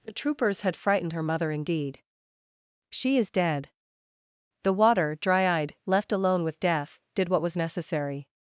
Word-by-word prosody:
The 220 Hz, -, -13 dB
troopers 240 Hz, -6 st, 0 dB
had 185 Hz, -4 st, 0 dB
frightened 190 Hz, -5 st, 0 dB
her 165 Hz, -1 st, -3 dB
mother 160 Hz, 0 st, -1 dB
indeed. 150 Hz, -2 st, -4 dB, 0.9 s
She 260 Hz, +1 st, +1 dB
is 225 Hz, -6 st, +2 dB
dead!... 160 Hz, -7 st, 0 dB, 0.9 s
The 195 Hz, -, +3 dB
water, 190 Hz, -7 st, +4 dB
dry 185 Hz, +1 st, +3 dB
eyed, 150 Hz, -1 st, -4 dB
left 195 Hz, +3 st, +1 dB
alone 185 Hz, -3 st, +2 dB
with 160 Hz, -1 st, -4 dB
death, 165 Hz, -5 st, -1 dB, 0.2 s
did 190 Hz, -3 st, 0 dB
what 180 Hz, -3 st, +3 dB
was 175 Hz, +1 st, -2 dB
necessary. 155 Hz, -4 st, -3 dB
175 Hz, 155 wpm, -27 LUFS, 155-195 Hz, 0.9 s, water